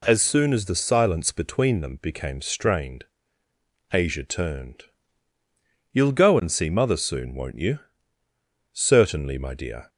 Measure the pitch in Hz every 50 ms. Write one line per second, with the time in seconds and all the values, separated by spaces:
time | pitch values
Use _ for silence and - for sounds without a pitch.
0 | - 117 117 107 - - - 147 147 143 135 113 98 - 87 - - - 123 117
1 | 117 101 85 82 80 - - - - - - - 131 135 120 92 76 65 65 67
2 | - 82 - - - 71 65 69 - - - - - 117 98 82 69 65 64 64
3 | - _ _ _ _ _ _ _ _ _ _ _ _ _ _ _ _ _ - 92
4 | 87 80 - 71 65 _ - - 87 80 73 67 64 64 64 - - _ _ _
5 | _ _ _ _ _ _ _ _ _ _ _ _ _ _ _ _ _ _ _ 131
6 | 139 143 135 131 185 208 185 120 87 82 - - 82 78 85 107 131 120 90 -
7 | - - 71 65 64 64 65 67 65 65 - 58 80 104 139 147 _ _ _ _
8 | _ _ _ _ _ _ _ _ _ _ _ _ _ _ _ - - - 135 120
9 | 107 - - 78 71 69 69 65 67 67 - - 67 60 55 58 - _ _